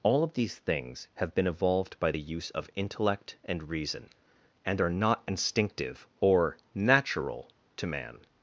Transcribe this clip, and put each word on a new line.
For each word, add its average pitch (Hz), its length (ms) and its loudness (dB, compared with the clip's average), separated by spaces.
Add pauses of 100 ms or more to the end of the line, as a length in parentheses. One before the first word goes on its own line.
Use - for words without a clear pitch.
All 131 200 4
of 156 100 -2
these 113 240 -2
things 65 580 -4
have 87 200 -4
been 92 120 4
evolved 92 520 0
by 82 120 2
the 78 100 -2
use 80 320 -8
of - 240 -6
intellect 101 720 -4
and 82 240 -6
reason, 78 380 -6 (580)
and 95 160 0
are 87 80 4
not 104 380 0
instinctive 95 800 -2 (140)
or 90 360 4 (160)
"natural" 98 760 0 (280)
to 95 100 -4
man. 62 320 -6 (240)